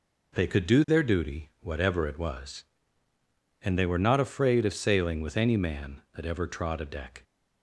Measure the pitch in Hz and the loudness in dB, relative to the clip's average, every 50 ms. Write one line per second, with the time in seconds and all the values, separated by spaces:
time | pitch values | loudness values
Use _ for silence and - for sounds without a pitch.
0 | _ _ _ _ _ _ _ - 92 - - 104 87 - 113 143 156 - 156 160 | _ _ _ _ _ _ _ -2 -2 2 2 0 4 6 4 4 6 4 4 2
1 | 156 117 101 87 78 71 69 76 76 _ _ _ - 85 80 76 90 98 90 87 | 4 4 2 2 0 -2 -6 -10 -12 _ _ _ -8 -6 -2 0 0 0 2 0
2 | 78 73 71 76 85 80 67 67 67 65 - - - _ _ _ _ _ _ _ | -2 -2 -4 -4 -6 -6 -6 -8 -12 -14 -14 -16 -18 _ _ _ _ _ _ _
3 | _ _ _ _ _ _ _ _ _ _ _ _ - 104 92 90 92 87 87 87 | _ _ _ _ _ _ _ _ _ _ _ _ -2 0 2 2 2 2 2 2
4 | 95 113 131 139 135 - - - 139 127 120 120 104 104 - - - - 101 95 | 4 4 4 2 0 -2 -2 0 2 2 4 4 2 0 -2 -2 0 2 2 2
5 | 87 85 82 78 78 78 - 113 113 120 117 104 90 82 76 71 71 69 69 71 | 2 0 -2 -4 -6 -4 -2 0 2 2 2 2 0 -2 -4 -6 -10 -12 -14 -16
6 | _ _ _ - - 85 82 87 87 80 - - 87 82 80 76 78 71 73 73 | _ _ _ -10 -6 -6 -4 -4 -6 -6 -4 -6 -4 -4 -4 -4 -6 -8 -10 -12
7 | 65 - _ - _ _ _ _ _ _ _ _ | -12 -12 _ -20 _ _ _ _ _ _ _ _